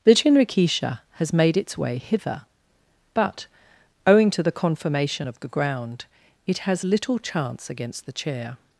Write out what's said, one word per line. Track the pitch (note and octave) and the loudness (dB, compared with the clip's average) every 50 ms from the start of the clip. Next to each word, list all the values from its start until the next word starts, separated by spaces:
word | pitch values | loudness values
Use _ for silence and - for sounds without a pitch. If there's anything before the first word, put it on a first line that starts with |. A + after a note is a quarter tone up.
| _ | _
The | A3 A3+ | 6 6
jinrikisha | - - D4+ C#4+ C#4 B3 - - G3 F3+ D#3+ - - - - B2+ - _ _ _ | 6 6 4 6 6 4 4 2 2 2 2 0 -2 -4 -6 -6 -8 _ _ _
has | - E3 D3+ | -6 -4 0
made | - E3 D#3+ E3 D#3+ | 2 4 4 4 4
its | F#3+ - - - | 0 -4 -4 -6
way | - C#3+ B2 A#2+ | -4 -4 -4 -4
hither, | C3 - - G#3+ A3 - - A2 D3+ - _ _ _ _ _ _ _ _ _ _ _ _ _ _ | -6 -4 -4 -4 -2 -2 -6 -8 -8 -12 _ _ _ _ _ _ _ _ _ _ _ _ _ _
but, | A3+ G#3+ - - - - _ _ _ _ _ _ _ _ _ _ _ _ | -2 -2 -2 -4 -10 -20 _ _ _ _ _ _ _ _ _ _ _ _
owing | F3+ G3+ A3 A3 G#3 | 6 6 6 6 4
to | - - | 0 0
the | D#3+ E3+ | -2 -2
conformation | - - - E3+ D#3+ - - D#3+ D3 C#3+ C#3+ C#3 - - D3+ | -2 0 -2 -2 -2 -2 -4 -4 -2 -2 -2 -4 -4 -8 -8
of | C3 A2+ _ | -10 -10 _
the | - | -14
ground, | B2+ - D3 C#3+ C#3+ C3+ B2+ A#2+ A#2 A#2 A#2+ - _ _ _ _ _ _ _ _ | -6 -4 -2 -2 -2 -4 -6 -8 -10 -12 -14 -16 _ _ _ _ _ _ _ _
it | - F#3 - | -6 -6 -4
has | - G3+ F#3 E3+ - | -2 -4 -4 -2 0
little | F#3 G3+ G#3+ - - B3+ | 0 0 0 0 -2 -4
chance | A3+ - - - F3 C#3 A#2+ B2 - - - | -4 -6 -6 -4 -4 -4 -4 -8 -12 -14 -14
against | C3 B2 A#2+ A#2+ - - _ | -10 -10 -10 -10 -10 -14 _
the | - | -12
chair. | - - - D#3+ C3+ B2 A#2 A#2 B2+ _ _ _ _ | -14 -8 -8 -6 -6 -6 -8 -12 -14 _ _ _ _